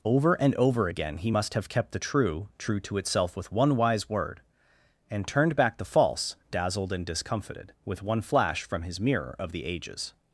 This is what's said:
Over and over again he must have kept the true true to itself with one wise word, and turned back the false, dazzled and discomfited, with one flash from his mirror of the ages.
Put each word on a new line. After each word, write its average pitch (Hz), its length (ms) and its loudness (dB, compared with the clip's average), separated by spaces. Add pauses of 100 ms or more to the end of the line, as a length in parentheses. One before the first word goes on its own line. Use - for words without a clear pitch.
Over 139 300 4
and 139 220 4
over 120 340 4
again 78 300 -4
he 104 140 -2
must 107 260 0
have 104 160 -2
kept - 220 -2
the 107 60 -4
true 104 600 0
true 104 220 -2
to - 160 -6
itself 92 400 0
with 98 160 -8
one 131 240 4
wise 117 320 2
word, 98 320 -4 (680)
and 101 160 -4
turned 151 300 2
back 123 240 2
the 92 60 -8
false, - 500 2 (160)
dazzled 92 420 -2
and 87 140 -4
discomfited, - 680 -6 (120)
with 95 180 -6
one 110 180 0
flash 104 440 0
from 85 180 -6
his 85 160 -8
mirror 98 400 -2
of 87 140 -6
the 82 120 -6
ages. - 500 -8 (180)